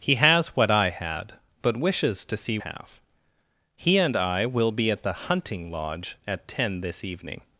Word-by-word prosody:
He 140 - +4
has 160 +4 +7
what 110 -4 +3
I 105 -3 +5
had, 85 -3 -7 0.3
but 120 -2 +1
wishes 145 - 0
to 120 - -4
see 110 +1 -2
have. 105 - -10 0.7
He 180 +3 +3
and 175 -9 +3
I 90 +3 +1
will 120 -2 +1
be 110 0 +1
at 105 - -2
the 100 - -2
hunting 105 - -4
lodge 80 +2 -7
at - - -5
ten 90 -2 -3
this 90 -2 -6
evening. 90 -4 -9
110 Hz, 180 wpm, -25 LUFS, 90-125 Hz, 0.7 s, has